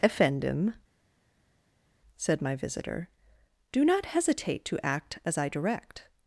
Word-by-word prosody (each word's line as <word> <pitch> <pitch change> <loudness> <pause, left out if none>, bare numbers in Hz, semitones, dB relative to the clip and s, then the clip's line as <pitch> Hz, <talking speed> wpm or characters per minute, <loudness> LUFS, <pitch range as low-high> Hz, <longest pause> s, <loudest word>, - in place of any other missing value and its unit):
"Effendim," 185 +1 +4 1.4
said 160 -3 +1
my 135 -1 -1
visitor, 170 +5 -6 0.6
"do 270 +2 +5
not 375 +5 +5
hesitate 335 -3 +1
to - - -2
act 140 +3 -2
as 170 0 0
I 145 -2 +1
direct!" 180 +11 -4
170 Hz, 115 wpm, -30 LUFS, -, 1.4 s, do